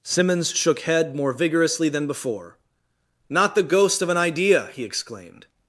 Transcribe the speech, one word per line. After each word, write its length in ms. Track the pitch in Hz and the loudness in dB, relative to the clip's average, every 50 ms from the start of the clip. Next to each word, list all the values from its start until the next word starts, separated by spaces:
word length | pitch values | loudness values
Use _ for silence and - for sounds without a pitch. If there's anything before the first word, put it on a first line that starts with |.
| _ | _
Simmons 460 | - - 175 180 185 180 175 165 - | -2 0 2 2 2 2 0 -2 -2
shook 320 | - - - 165 151 - | -4 0 0 0 0 0
head 340 | - 156 165 165 160 147 135 | 0 0 2 2 0 0 -2
more 180 | 143 139 135 123 | -2 -2 -2 0
vigorously 560 | 117 170 165 156 165 165 156 - - 165 156 | 0 -2 0 2 2 2 2 0 0 -2 -2
than 180 | 143 147 147 | -2 -2 -4
before. 500 | 143 139 - - 131 110 95 87 85 - _ _ _ _ _ _ _ _ _ _ _ _ _ _ _ | -4 -6 -6 -6 -6 -6 -6 -10 -18 -20 _ _ _ _ _ _ _ _ _ _ _ _ _ _ _
"Not 260 | 139 175 196 196 - | 0 2 2 2 2
the 80 | 208 | 0
ghost 400 | 185 143 175 190 202 185 - - | 2 2 4 4 4 2 2 -2
of 80 | 185 170 | 0 0
an 80 | 175 175 | 0 0
idea!" 520 | 175 175 160 151 208 202 190 143 101 - - | 0 0 0 0 4 4 4 4 2 -4 -10
he 100 | 135 120 | -10 -10
exclaimed. 640 | 101 - - - - 117 98 90 85 87 87 - _ _ _ _ | -8 -8 -10 -10 -10 -16 -18 -18 -20 -20 -20 -20 _ _ _ _